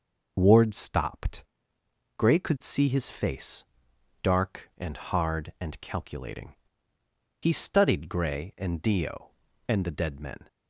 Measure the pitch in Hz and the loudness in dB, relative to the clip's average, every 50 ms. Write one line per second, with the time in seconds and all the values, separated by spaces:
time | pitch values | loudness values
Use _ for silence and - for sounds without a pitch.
0 | _ _ _ _ _ _ _ 92 90 98 107 117 117 110 107 - - - - - | _ _ _ _ _ _ _ 4 8 8 10 8 8 4 0 -6 -8 -2 -2 -2
1 | 76 - - _ - - - - - _ _ _ _ _ _ _ _ _ _ _ | -2 -2 -8 _ -6 -6 -6 -6 -18 _ _ _ _ _ _ _ _ _ _ _
2 | _ _ _ - - 110 143 185 - - 151 - - - - - 143 135 123 139 | _ _ _ 2 4 4 4 4 2 -2 -4 -2 -2 -2 0 0 0 2 2 -2
3 | - - - - - 87 67 - - - - - - _ _ _ _ _ _ _ | -2 -4 -6 -4 -4 -4 -2 -4 -6 -8 -8 -10 -12 _ _ _ _ _ _ _
4 | _ _ _ _ - 95 92 92 92 - _ - - _ _ _ 92 90 - - | _ _ _ _ 0 2 2 2 0 -2 _ -18 -20 _ _ _ -8 -8 -8 -10
5 | - - - 87 82 80 80 80 76 - _ _ 87 80 - - - - - 90 | -8 -2 0 0 0 0 -2 -4 -6 -10 _ _ -10 -10 -10 -12 -12 -8 -8 -8
6 | - - - 67 65 57 53 52 53 - - _ _ _ _ _ _ _ _ _ | -8 -8 -12 -10 -10 -10 -12 -12 -14 -16 -20 _ _ _ _ _ _ _ _ _
7 | _ _ _ _ _ _ _ _ - 165 160 - - - - 202 202 156 101 73 | _ _ _ _ _ _ _ _ 0 0 0 0 -2 2 4 4 4 4 2 0
8 | 82 87 92 90 85 78 71 71 80 95 _ - 98 90 85 80 - 113 104 92 | -2 -6 -4 -2 -2 -2 -4 -6 -8 -10 _ -6 -4 -2 -2 0 0 0 0 0
9 | 78 - - - - - _ _ _ _ _ _ _ - 113 101 90 90 76 - | 0 -4 -6 -12 -16 -20 _ _ _ _ _ _ _ -2 -2 0 0 -2 -2 -2
10 | 87 80 69 69 76 69 - - - - _ _ _ | -4 -4 -4 -8 -10 -12 -12 -12 -18 -20 _ _ _